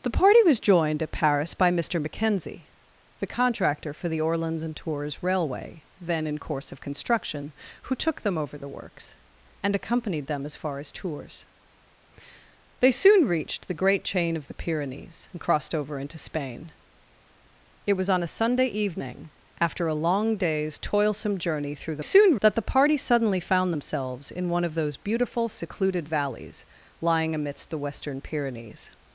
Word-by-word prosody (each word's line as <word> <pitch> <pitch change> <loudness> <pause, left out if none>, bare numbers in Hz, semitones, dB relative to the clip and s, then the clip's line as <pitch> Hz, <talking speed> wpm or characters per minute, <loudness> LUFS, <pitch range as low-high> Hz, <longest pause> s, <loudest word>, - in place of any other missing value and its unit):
The - - 0
party 405 +5 +7
was 310 - +5
joined 160 -5 +3
at 155 - -6
Paris 150 0 +2
by 180 -2 +4
Mister 170 0 0
Mackenzie, 200 +6 -2 0.5
the - - -3
contractor 190 -12 0
for 170 +3 -5
the 160 -1 -2
Orleans 165 0 -1
and 160 -1 -6
Tours 150 -2 -5
Railway, 175 -4 -2 0.2
then 170 -3 -2
in 150 -1 -3
course 135 0 -6
of - - -13
construction, 145 -2 -2 0.3
who - - -2
took 315 +4 -1
them 205 -5 0
over 150 -2 -4
the 140 -1 -10
works, - - -12 0.4
and 200 0 +1
accompanied 200 - -2
them 145 -1 -4
as 150 +1 -4
far 145 -3 -6
as 145 0 -5
Tours. 160 -6 -6 1.3
They 255 - +7
soon 375 - +7
reached 165 -5 -2
the 180 - -3
great 195 +3 +2
chain 170 -3 0
of 150 -3 -7
the - - -12
Pyrenees, 150 0 -5
and 175 - -10
crossed 155 -1 +1
over 145 -2 -4
into 145 +4 -8
Spain. 150 0 -4 1.1
It 205 - +4
was 185 0 -1
on 180 -2 +3
a - - -3
Sunday 250 +8 +2
evening, 185 - -4 0.3
after 170 0 0
a 160 - 0
long 190 +8 +1
day's 155 -6 -1
toilsome 210 0 +1
journey 150 -5 -2
through 155 +1 -6
the 150 - -4
soon, 385 - +7
that 215 -2 +6
the 230 - 0
party 285 +7 +4
suddenly 230 -7 +3
found 185 0 +1
themselves 135 -4 -3
in 180 0 -3
one 175 0 +1
of 170 -2 -3
those 150 -3 -1
beautiful 230 - -1
secluded 190 -6 -2
valleys 145 -4 -3 0.4
lying 165 -1 +2
amidst 145 -2 -4
the 160 - -4
Western 145 -1 -5
Pyrenees. 130 -8 -6
165 Hz, 170 wpm, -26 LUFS, 150-200 Hz, 1.3 s, party